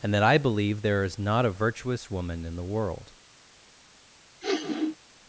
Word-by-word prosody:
and 105 -3 -1
that 105 0 +5
I 135 +8 +9
believe 105 -7 +1
there 100 -2 +2
is 95 -2 -4
not 110 +5 +3
a 115 - +3
virtuous 115 +5 -2
woman 85 -3 -6
in 85 0 -8
the 90 - -7
world." 105 +4 -4
105 Hz, 150 wpm, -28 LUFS, 95-115 Hz, -, I